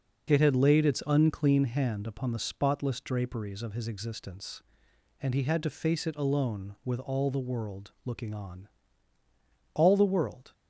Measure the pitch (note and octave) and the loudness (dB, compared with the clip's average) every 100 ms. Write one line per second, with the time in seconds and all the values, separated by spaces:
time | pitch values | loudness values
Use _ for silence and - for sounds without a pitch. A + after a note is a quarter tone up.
0 | _ _ - C#3+ D3 B2+ C#3 D3+ D3+ C#3 | _ _ 0 4 6 6 6 6 4 0
1 | - D3 D#3 - C#3+ C#3 C3+ B2+ C3 G#2 | 2 4 4 4 2 4 2 0 -2 -2
2 | G#2+ - B2+ A2+ - - C#3 C#3+ C#3 B2 | -6 -4 -4 -4 -6 -2 -2 0 -2 -4
3 | - B2+ B2 A#2 G#2 G2 A2+ A2 A2+ G2+ | -4 -2 -2 -4 -6 -8 -6 -6 -6 -6
4 | A2+ A2 - F#2+ - - _ _ _ _ | -8 -8 -12 -14 -14 -16 _ _ _ _
5 | _ _ C#3 B2+ C3 E3 D#3 - D#3+ E3 | _ _ -2 0 0 0 -2 -2 -2 0
6 | E3 D3 C#3 C#3+ B2+ G#2 G2 G2+ B2+ B2 | -2 -2 0 0 0 -4 -8 -10 -6 -6
7 | - C3+ C#3 C3+ B2 B2 G#2+ F#2+ G2 _ | -4 -2 -2 -2 -4 -6 -6 -10 -14 _
8 | B2+ A#2 A2 G#2+ F#2+ F2+ G2+ _ _ _ | -10 -8 -6 -8 -8 -12 -18 _ _ _
9 | _ _ _ _ _ _ _ - E3+ G3 | _ _ _ _ _ _ _ 2 4 6
10 | G3+ F#3 A#2 B2 - _ | 4 2 -2 -6 -20 _